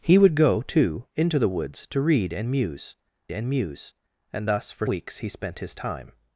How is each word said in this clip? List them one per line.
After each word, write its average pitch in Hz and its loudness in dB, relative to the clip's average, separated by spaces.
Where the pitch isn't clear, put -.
He 180 6
would 196 8
go, 131 4
too, 90 0
into 160 0
the 120 2
woods 80 -4
to 139 -2
read 127 2
and 110 -4
muse 104 -4
and 110 -4
muse, 107 -4
and 104 -4
thus 104 -2
for - -4
weeks 98 -4
he 107 -6
spent 87 -8
his 90 -8
time. 76 -10